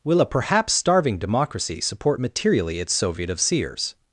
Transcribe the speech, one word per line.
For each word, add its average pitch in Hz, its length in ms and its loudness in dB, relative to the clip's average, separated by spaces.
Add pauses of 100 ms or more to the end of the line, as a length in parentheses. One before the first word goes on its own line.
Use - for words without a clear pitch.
Will 165 160 4
a 143 60 6
perhaps 190 480 0
starving 156 460 2
democracy 107 600 -2
support - 420 -2
materially 113 600 0
its 87 140 -4
Soviet 87 360 -2
of 90 120 -4
seers? - 540 -2 (180)